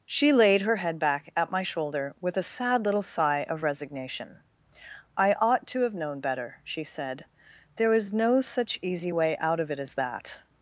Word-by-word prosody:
She 290 Hz, +1 st, +4 dB
laid 200 Hz, -6 st, +7 dB
her 225 Hz, +2 st, +2 dB
head 170 Hz, -4 st, -3 dB
back 150 Hz, 0 st, 0 dB
at 170 Hz, -1 st, +1 dB
my 185 Hz, 0 st, 0 dB
shoulder 150 Hz, -6 st, -4 dB
with 180 Hz, -1 st, -3 dB
a 190 Hz, -, +1 dB
sad 245 Hz, +4 st, 0 dB
little 205 Hz, 0 st, +1 dB
sigh 145 Hz, -5 st, +1 dB
of 160 Hz, -1 st, -4 dB
resignation. 140 Hz, -3 st, -5 dB, 0.8 s
"I 195 Hz, +1 st, +5 dB
ought 230 Hz, +4 st, +2 dB
to 255 Hz, -, -2 dB
have 240 Hz, -3 st, +1 dB
known 150 Hz, -6 st, -6 dB
better," 130 Hz, -3 st, -5 dB
she 160 Hz, -1 st, -6 dB
said; 135 Hz, +1 st, -7 dB, 0.5 s
"there 225 Hz, 0 st, +3 dB
is 215 Hz, -2 st, +2 dB
no 230 Hz, +4 st, +4 dB
such 245 Hz, -4 st, 0 dB
easy 180 Hz, -1 st, -3 dB
way 160 Hz, -2 st, +1 dB
out 160 Hz, +1 st, 0 dB
of 160 Hz, -2 st, -3 dB
it 140 Hz, -, -5 dB
as 135 Hz, -1 st, -4 dB
that. 130 Hz, -2 st, -5 dB
170 Hz, 190 wpm, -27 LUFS, 145-215 Hz, 0.8 s, laid